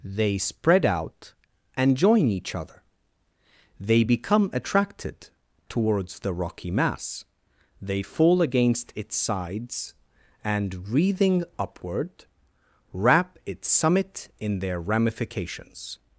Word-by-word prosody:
They 100 +1 -1
spread 170 - +3
out 80 -5 -3 0.4
and 130 0 +3
join 195 - +5
each 95 -4 -4
other - - -9 1.0
they 115 +4 +4
become 125 - +2
attracted 200 0 -2 0.4
towards 105 -5 -1
the 100 -2 -3
rocky 85 -1 -6
mass - - -2 0.6
they 100 0 -3
fall 165 - +4
against 120 -5 +1
its 110 +1 -7
sides, 105 +3 -3 0.5
and 100 -2 -3
wreathing 185 - +3
upward, - - -6 0.7
wrap 165 - +3
its - - -6
summit 190 +4 +2
in 105 -3 -3
their 90 -2 -3
ramifications. 110 +1 -4
115 Hz, 105 wpm, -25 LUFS, 100-165 Hz, 1.0 s, join